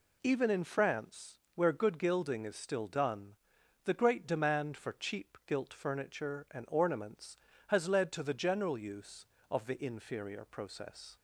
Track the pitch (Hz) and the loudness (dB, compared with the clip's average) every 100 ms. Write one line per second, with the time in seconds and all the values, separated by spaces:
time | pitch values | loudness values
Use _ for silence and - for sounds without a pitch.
0 | _ _ 254 254 233 190 170 - 208 113 | _ _ 2 4 4 4 2 4 4 4
1 | - - - - _ - 170 143 220 156 | -4 -16 -20 -20 _ 4 4 6 2 2
2 | 175 180 143 117 107 - - 127 107 139 | 2 2 0 -2 -4 -8 -4 -4 -2 0
3 | 135 104 101 104 _ _ _ _ - 180 | 0 0 -8 -20 _ _ _ _ -2 4
4 | 240 240 147 165 151 151 147 143 - - | 4 4 -2 2 4 2 0 -6 -8 -6
5 | - 202 - - - 143 139 - 151 139 | -6 -6 -10 -20 -2 -2 -2 -6 -4 -4
6 | 135 - 147 143 - 131 - 156 175 127 | -6 -6 -6 -6 -10 -12 -2 2 2 0
7 | 104 113 - - _ - - 202 165 196 | -6 -12 -20 -20 _ -20 0 0 4 2
8 | 185 - 143 123 175 196 190 123 104 101 | 2 -2 -4 0 0 0 0 -2 -4 -8
9 | - - - _ _ 131 110 127 139 113 | -12 -20 -20 _ _ -4 -2 -4 -4 -6
10 | - 117 101 101 110 - 101 - 101 - | -6 -6 -6 -8 -10 -10 -10 -10 -12 -12
11 | - - | -18 -18